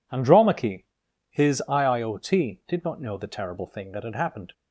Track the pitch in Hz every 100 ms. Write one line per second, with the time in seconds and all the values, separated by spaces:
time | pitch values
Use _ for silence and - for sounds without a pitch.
0 | _ 131 123 185 220 - 110 92 _ _
1 | _ _ _ - 147 131 - 139 139 120
2 | 113 101 - 190 127 95 - 180 - 120
3 | 107 101 101 - 92 92 90 - 95 101
4 | 113 110 165 113 87 _ _